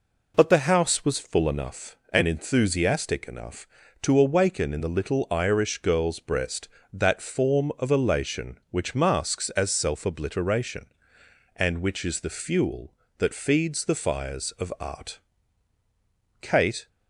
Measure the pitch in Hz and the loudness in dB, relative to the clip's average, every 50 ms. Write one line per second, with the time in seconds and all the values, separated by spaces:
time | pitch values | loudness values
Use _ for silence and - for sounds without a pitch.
0 | _ _ _ _ _ _ _ - 160 - 185 156 131 151 185 180 170 - - - | _ _ _ _ _ _ _ 6 8 8 6 4 6 4 4 4 4 2 0 0
1 | - 147 139 - - - - 90 80 78 71 71 67 64 - - - - - _ | 0 -2 -2 -2 -10 0 2 2 2 2 0 -2 -4 -8 -10 -14 -18 -18 -20 _
2 | _ _ - - 87 85 82 78 - - 135 127 110 98 82 87 82 95 139 156 | _ _ 0 2 2 2 0 -2 -4 0 2 2 2 2 2 2 2 2 2 0
3 | - - 85 - - - 60 60 58 58 - - - _ _ - - - _ _ | -2 -4 -4 -4 -4 -12 -12 -12 -12 -14 -14 -16 -20 _ _ -20 -20 -20 _ _
4 | - - 135 139 139 139 147 180 190 190 - - 87 71 73 76 78 82 85 95 | 0 4 6 6 6 4 4 2 2 2 2 -2 -4 -2 -2 -4 -4 -2 -2 -2
5 | 98 - 135 135 - _ 85 85 87 98 104 107 107 - - - - 95 85 82 | 0 0 -2 -2 0 _ -2 0 2 2 2 2 2 0 -4 -2 0 2 2 2
6 | 82 85 82 - _ - 78 65 65 - - - - - _ - _ _ - 95 | 2 0 -2 -6 _ -2 -2 -2 -2 -4 -6 -10 -10 -14 _ -20 _ _ -6 0
7 | 98 95 - - - - - - 131 131 139 143 143 147 - - 131 127 143 135 | 2 2 2 0 -6 -8 -2 0 2 2 2 2 0 -2 -4 -4 0 2 2 2
8 | 131 107 82 71 67 - - - 62 62 62 _ _ _ - 90 90 - - 127 | 4 2 2 0 0 -4 -6 -8 -8 -10 -12 _ _ _ -4 -4 -4 -2 0 0
9 | 160 190 117 82 - - - - - - - 95 98 95 - - - 80 76 - | 2 2 2 0 -2 -4 -6 -6 -6 -4 -2 -2 0 0 -2 -2 0 -2 -2 -2
10 | - 98 80 78 76 69 - 95 87 95 104 117 123 - - - - _ _ _ | -4 -6 -4 -4 -8 -4 -4 -2 0 0 0 -2 -2 -6 -10 -12 -14 _ _ _
11 | _ _ _ _ - - _ _ _ _ _ - 92 87 85 85 90 98 95 - | _ _ _ _ -20 -20 _ _ _ _ _ -2 0 0 0 0 -2 -2 -2 -2
12 | - 90 82 - - 80 - - - - 170 185 135 78 64 62 62 - _ _ | -4 -4 -4 -4 -6 -8 -8 -8 -6 -2 0 0 0 0 -2 -8 -12 -16 _ _
13 | _ _ _ _ 95 87 - - - - 143 156 165 165 151 - - - 160 - | _ _ _ _ -2 -2 -2 -4 0 2 2 2 2 -2 -4 -4 -2 -2 -2 -2
14 | - - 69 67 69 67 69 67 - - - - 92 87 - _ - 71 - - | -2 -2 -2 -2 -4 -8 -8 -8 -8 -10 -8 -8 -8 -8 -6 _ -8 -10 -10 -10
15 | - - - - _ _ _ _ _ _ _ _ _ _ _ _ _ _ _ _ | -14 -16 -16 -16 _ _ _ _ _ _ _ _ _ _ _ _ _ _ _ _
16 | _ _ _ _ _ _ _ _ - - - 135 87 98 113 - - _ _ _ | _ _ _ _ _ _ _ _ -6 2 2 4 4 2 0 -4 -12 _ _ _
17 | _ | _